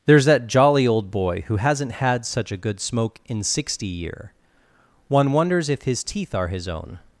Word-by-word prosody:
There's 150 Hz, -2 st, +8 dB
that 145 Hz, -6 st, +5 dB
jolly 135 Hz, +3 st, +5 dB
old 110 Hz, -4 st, 0 dB
boy 95 Hz, -4 st, -3 dB
who 110 Hz, -, -1 dB
hasn't 145 Hz, +1 st, 0 dB
had 125 Hz, -2 st, -1 dB
such 120 Hz, -4 st, -4 dB
a 100 Hz, -, -5 dB
good 100 Hz, +1 st, -6 dB
smoke 115 Hz, -2 st, -3 dB
in 110 Hz, -4 st, -6 dB
sixty 125 Hz, -1 st, -2 dB
year. 85 Hz, -3 st, -10 dB, 0.8 s
One 140 Hz, 0 st, +3 dB
wonders 165 Hz, +1 st, +2 dB
if 140 Hz, -3 st, -2 dB
his 130 Hz, -4 st, -2 dB
teeth 200 Hz, -5 st, -7 dB
are 90 Hz, -1 st, -2 dB
his 90 Hz, 0 st, -7 dB
own. 80 Hz, -3 st, -10 dB
120 Hz, 190 wpm, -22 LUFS, 100-140 Hz, 0.8 s, There's